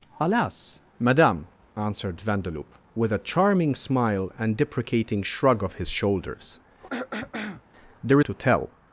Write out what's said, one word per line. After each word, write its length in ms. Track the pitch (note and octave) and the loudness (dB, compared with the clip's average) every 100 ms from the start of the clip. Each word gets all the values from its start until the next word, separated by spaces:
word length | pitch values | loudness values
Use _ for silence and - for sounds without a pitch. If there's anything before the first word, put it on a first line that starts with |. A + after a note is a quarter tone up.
| _ - | _ -4
'Alas, 640 | E3 A3+ C#3 - - - _ _ | 0 0 0 -4 -10 -12 _ _
Madame,' 460 | A#2+ C3+ D3+ E2+ - _ _ - | 2 6 6 4 -8 _ _ -6
answered 440 | G#2+ G#2 G2 E2 | -4 -4 -6 -4
Vandeloup, 440 | A2 G2+ F2+ D2+ - - _ | -2 -2 -2 -8 -12 -20 _
with 180 | A2+ A2 | -2 0
a 60 | G#2 | 0
charming 560 | - E3 G3 F#3+ D#3 | -2 2 2 4 2
smile 560 | B2 - C3 A#2 G2 F#2+ - | 0 0 0 2 0 -4 -4
and 180 | A2 A2 | -2 0
deprecating 640 | C#3+ - - A#2 A2 G#2 | -2 -2 -2 -2 0 -4
shrug 420 | F#2+ - C3+ A2+ | -4 0 2 2
of 120 | F#2+ | -2
his 160 | - F2+ | -4 -4
shoulders, 680 | - G2+ G2 D2+ - - - _ _ - B3 B3+ G#3+ C4+ A3+ G#3+ E3+ _ - - - | 0 0 0 -4 -10 -10 -10 _ _ -10 -8 -8 -10 -8 -10 -10 -12 _ -20 -20 -10
'there 160 | A#2 C#3 | 4 4
to 100 | C#3+ | 4
tell. 360 | B2+ C3 F#2 B1+ _ _ | 0 2 2 0 _ _